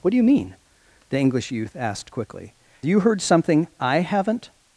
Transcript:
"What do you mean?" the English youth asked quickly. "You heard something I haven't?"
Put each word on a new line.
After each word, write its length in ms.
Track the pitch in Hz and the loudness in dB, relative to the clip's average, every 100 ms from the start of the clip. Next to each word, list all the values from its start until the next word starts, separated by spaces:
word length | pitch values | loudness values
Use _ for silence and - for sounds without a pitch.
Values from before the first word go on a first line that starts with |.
"What 100 | 180 | 0
do 60 | 254 | 2
you 60 | |
mean?" 320 | 233 277 92 - _ _ _ _ _ | 4 2 0 -14 _ _ _ _ _
the 100 | 135 | 0
English 320 | 135 123 - | 0 0 -6
youth 240 | 117 107 | -8 -8
asked 360 | 127 117 98 - | -6 -8 -8 -10
quickly. 420 | - 107 - 92 _ _ _ | -10 -10 -12 -18 _ _ _
"You 160 | 143 202 | 0 2
heard 200 | 208 208 | 2 0
something 460 | - 165 160 156 170 _ | 2 2 4 0 0 _
I 200 | 127 147 | -2 0
haven't?" 500 | 170 208 190 233 - _ _ | 0 -2 0 -4 -8 _ _